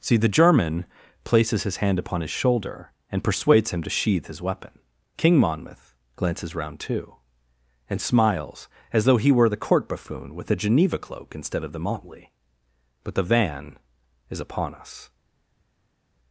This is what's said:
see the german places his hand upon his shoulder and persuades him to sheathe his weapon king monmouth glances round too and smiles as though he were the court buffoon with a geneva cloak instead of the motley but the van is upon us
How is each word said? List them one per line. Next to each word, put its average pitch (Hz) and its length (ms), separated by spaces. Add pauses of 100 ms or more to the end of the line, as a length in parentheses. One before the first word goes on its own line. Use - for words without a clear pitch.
see - 160
the 110 120
german 98 580 (360)
places 113 380
his 98 160
hand 98 220
upon 87 220
his 78 100
shoulder - 600 (200)
and - 140
persuades 113 480
him 85 100
to - 80
sheathe 95 360
his 82 140
weapon 92 300 (460)
king 170 200
monmouth 80 580 (200)
glances 85 400
round 78 260
too - 380 (720)
and 98 140
smiles 107 680 (240)
as 110 140
though 127 100
he 120 160
were 120 160
the 104 80
court 147 320
buffoon 69 460
with 87 160
a 104 60
geneva 113 420
cloak - 360
instead 78 300
of 73 80
the 80 80
motley 92 520 (720)
but 95 100
the 95 100
van 80 540 (500)
is 90 120
upon 78 340
us - 360 (1200)